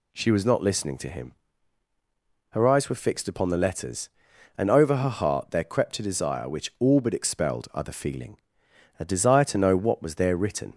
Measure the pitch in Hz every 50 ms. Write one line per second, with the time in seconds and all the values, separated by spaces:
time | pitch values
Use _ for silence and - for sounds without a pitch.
0 | _ _ _ - - 113 110 101 95 123 120 - 85 101 95 - - 76 67 64
1 | - 67 - 64 62 62 _ _ _ _ _ _ _ _ _ _ _ _ _ _
2 | _ _ _ _ _ _ _ _ _ _ - 110 113 127 139 143 139 - 131 -
3 | - 113 - - - 101 90 - 95 90 87 85 92 92 92 - - 64 60 -
4 | - _ _ _ _ _ _ _ - _ _ - 98 98 117 143 156 135 143 131
5 | 131 135 113 - 90 76 69 69 - _ - 85 82 - - - 127 - - -
6 | 107 101 92 - 85 73 67 62 58 65 76 76 - - _ _ 120 135 143 143
7 | 120 120 95 - - - - - 82 71 60 58 - - - 76 71 - - -
8 | - 73 67 65 - 107 107 _ _ _ _ _ _ _ _ _ _ _ _ _
9 | 95 - 98 90 - 123 131 139 143 - - 98 95 95 95 92 101 117 - -
10 | - 80 73 - 92 90 90 87 101 101 - - - 98 -